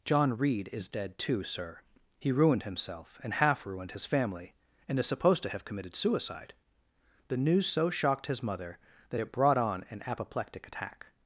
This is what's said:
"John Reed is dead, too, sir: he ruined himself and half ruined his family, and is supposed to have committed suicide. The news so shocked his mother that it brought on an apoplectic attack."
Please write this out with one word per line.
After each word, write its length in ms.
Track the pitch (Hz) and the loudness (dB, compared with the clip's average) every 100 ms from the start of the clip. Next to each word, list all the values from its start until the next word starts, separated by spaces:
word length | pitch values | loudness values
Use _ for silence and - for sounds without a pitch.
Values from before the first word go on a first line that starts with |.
"John 320 | - 147 143 | 4 4 4
Reed 320 | 113 143 110 95 | 4 2 2 -2
is 160 | 113 - | -4 -4
dead, 320 | 110 98 - | -4 -6 -4
too, 240 | - 113 | 0 0
sir: 380 | 92 - 85 - _ _ _ _ | 0 -4 -6 -10 _ _ _ _
he 120 | 139 | 0
ruined 320 | 127 160 120 | 4 6 4
himself 560 | 107 90 - 85 - - | 0 -4 -6 -8 -14 -10
and 140 | 117 | -6
half 320 | - 151 143 101 | 2 2 2 -4
ruined 240 | 92 92 | -8 -8
his 160 | - - | -8 -2
family, 480 | 143 117 90 - _ _ _ - | 0 0 -4 -12 _ _ _ -4
and 100 | 131 | 0
is 80 | |
supposed 380 | - 135 175 180 | 0 4 4 4
to 60 | 95 | 0
have 140 | 101 | -6
committed 320 | - 101 92 | -6 -8 -4
suicide. 600 | - 233 196 - - - - _ _ _ _ _ _ _ | 0 2 0 -2 -8 -14 -20 _ _ _ _ _ _ _
The 100 | 127 | 0
news 300 | 143 185 190 | 4 4 2
so 240 | - 170 | 0 0
shocked 340 | - 143 135 | 2 0 0
his 180 | - 127 | -2 -4
mother 360 | 113 92 87 87 _ - _ | -2 -4 -8 -12 _ -20 _
that 100 | 117 | -6
it 140 | 110 | -4
brought 240 | - 139 127 | 4 4 4
on 280 | 113 92 - | 2 -2 -6
an 120 | 104 123 | -10 -6
apoplectic 640 | 120 - 127 104 - - | -6 -4 -6 -6 -10 -14
attack." 400 | - 101 - - _ | -10 -10 -12 -20 _